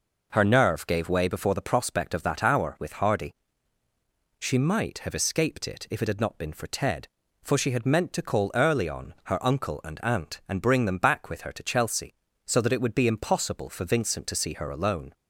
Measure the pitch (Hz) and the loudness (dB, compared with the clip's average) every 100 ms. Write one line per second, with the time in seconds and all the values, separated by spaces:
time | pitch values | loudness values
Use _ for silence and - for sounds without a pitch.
0 | _ _ _ 110 101 127 110 78 - 85 | _ _ _ 4 6 6 6 2 -2 -2
1 | 82 90 90 95 101 95 - 127 - - | 2 2 2 2 0 0 0 0 0 -4
2 | - 85 87 76 110 139 78 - 78 - | -2 -2 -2 0 2 2 0 -6 -10 -2
3 | 101 104 73 _ _ _ _ _ _ _ | 0 0 -4 _ _ _ _ _ _ _
4 | _ _ _ _ - 127 147 214 104 - | _ _ _ _ 0 2 2 0 -2 -6
5 | - - - - 160 - - - - 107 | -6 -2 0 0 0 -2 -10 -10 -8 -2
6 | 110 101 107 _ 78 - - - 139 73 | -2 0 -2 _ -8 -8 -10 -2 -2 -2
7 | - _ _ _ - 143 143 123 127 156 | -10 _ _ _ 0 0 2 0 2 2
8 | 170 - - 113 98 120 151 143 82 67 | 0 -6 0 0 2 2 2 2 -2 -4
9 | 69 - - 95 127 135 - 76 80 78 | -12 -16 -4 0 2 0 -2 -6 -8 -6
10 | 113 117 76 - - 95 117 131 107 92 | -2 -2 -4 -14 -6 0 2 4 2 2
11 | 131 147 - 82 71 - - 123 117 - | 2 2 -6 -10 -10 -8 -2 0 0 -2
12 | - _ _ _ - 127 117 123 120 139 | -6 _ _ _ 0 2 2 2 2 2
13 | 120 110 - 185 - - 65 - 90 117 | 2 2 0 0 0 -6 -8 -8 0 0
14 | 110 - - - 82 78 76 73 101 87 | 0 -4 -4 -2 -4 -4 -6 -2 -2 -2
15 | 69 _ | -6 _